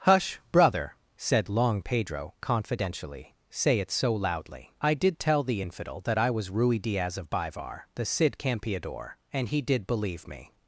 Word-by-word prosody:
"Hush, 190 -1 +6
brother," - - +5 0.2
said - - +2
long 110 -2 +1
Pedro, 85 -9 -3
confidentially, 105 -6 -3 0.2
"say - - +3
it 95 -1 -5
so 120 +2 +2
loudly. 95 -5 -4
I 150 +1 +4
did 185 +2 +2
tell 155 -2 +3
the 120 -6 -1
Infidel 95 +1 -7
that 115 +3 -1
I 115 +3 +4
was 110 -5 -3
Ruy 115 +1 +2
Diaz 95 -5 -2
of 90 -6 -8
Bivar, - - -5
the 120 - -3
Cid 155 +6 +2
Campeador 110 -7 -4 0.2
and 130 -3 -1
he 150 0 +1
did 125 -7 0
believe 105 -7 -3
me." - - -14
110 Hz, 170 wpm, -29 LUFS, 95-125 Hz, 0.2 s, Hush